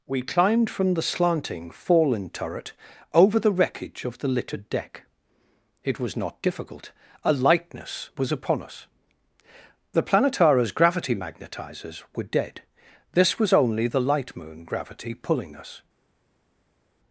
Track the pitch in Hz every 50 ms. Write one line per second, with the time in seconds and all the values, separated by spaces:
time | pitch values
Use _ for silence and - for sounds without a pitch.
0 | _ - 135 131 127 - - 175 180 208 226 233 233 - - - 190 185 180 165
1 | 160 - - - 175 175 170 156 - - 98 82 82 82 - - - - 175 165
2 | 160 143 120 101 95 87 - - 92 82 87 117 - - - _ - - - -
3 | - _ - 160 185 214 190 226 - 214 190 175 170 - - - 92 87 _ -
4 | - 127 117 - - 135 127 123 - - - 104 104 _ - 107 - - - -
5 | _ _ _ _ _ _ _ _ _ _ _ _ _ _ _ _ _ 139 127 -
6 | 127 104 - 120 101 85 - _ - 185 - - - - 78 73 - - _ _
7 | _ _ - _ _ - 151 131 127 139 175 170 - _ - - - - - -
8 | - - _ - 135 123 151 131 - - 156 107 - - - - - _ _ _
9 | _ _ _ _ _ _ _ _ _ _ - - - - _ _ _ _ - 165
10 | - - - 202 247 277 254 - 180 156 139 127 120 107 - - 170 170 175 180
11 | - - 117 101 90 82 80 - - - - - 80 76 78 - - 82 80 -
12 | - _ _ - 104 101 - 147 107 - _ - _ _ _ _ _ - - _
13 | _ _ - 170 185 - - - 226 190 196 160 135 117 107 110 113 120 113 135
14 | 127 135 147 151 131 - - - 78 80 78 80 85 85 113 95 76 - - -
15 | - 120 117 - - - 160 127 95 76 73 - - - - - _ _ _ _
16 | _ _ _ _ _ _ _ _ _ _ _ _ _ _ _ _ _ _ _ _
17 | _ _